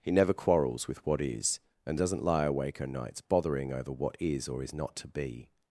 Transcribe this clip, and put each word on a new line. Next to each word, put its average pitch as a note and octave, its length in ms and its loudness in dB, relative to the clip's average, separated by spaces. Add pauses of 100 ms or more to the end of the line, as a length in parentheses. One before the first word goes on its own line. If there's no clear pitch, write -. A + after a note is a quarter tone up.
He - 100 -4
never F#2+ 220 6
quarrels C#2+ 540 2
with - 180 -8
what D2+ 160 2
is, B1 380 -2 (260)
and D#2 120 -2
doesn't F2+ 260 0
lie D#2+ 220 4
awake C#2 360 -2
o' C2+ 40 -2
nights C2 360 -6
bothering D2 500 2
over C2 200 -6
what C2+ 280 -4
is C#2+ 280 -2
or C2 160 -4
is C2 100 -8
not D2+ 240 -6
to - 100 -12
be. C2 440 -8 (200)